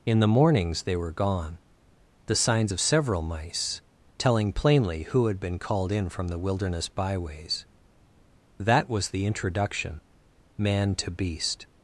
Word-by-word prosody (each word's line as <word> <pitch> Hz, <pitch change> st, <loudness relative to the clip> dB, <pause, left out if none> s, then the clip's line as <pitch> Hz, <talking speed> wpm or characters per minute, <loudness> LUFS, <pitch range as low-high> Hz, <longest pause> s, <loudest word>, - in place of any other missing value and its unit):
In 115 Hz, -1 st, +4 dB
the 105 Hz, -, +6 dB
mornings 105 Hz, -, +4 dB
they 95 Hz, -, -1 dB
were 85 Hz, -1 st, -4 dB
gone, 90 Hz, -2 st, -2 dB, 0.7 s
the -, -, 0 dB
signs 110 Hz, -3 st, +3 dB
of 90 Hz, -, -1 dB
several 125 Hz, -, +3 dB
mice 80 Hz, +1 st, -4 dB, 0.4 s
telling 110 Hz, -6 st, +3 dB
plainly 115 Hz, -, +3 dB
who 120 Hz, +7 st, +2 dB
had 100 Hz, -3 st, -2 dB
been 90 Hz, -2 st, -5 dB
called 95 Hz, -3 st, -2 dB
in 105 Hz, -3 st, -1 dB
from 90 Hz, +1 st, -6 dB
the 85 Hz, -1 st, -5 dB
wilderness 95 Hz, -2 st, -3 dB
byways. 90 Hz, -6 st, -4 dB, 0.9 s
That 115 Hz, +6 st, +4 dB
was 105 Hz, -5 st, -1 dB
the 95 Hz, +1 st, -3 dB
introduction 100 Hz, -5 st, -2 dB, 0.6 s
man 100 Hz, -1 st, +1 dB
to 100 Hz, -, -2 dB
beast. 85 Hz, -3 st, -3 dB
95 Hz, 145 wpm, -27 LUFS, 85-105 Hz, 0.9 s, the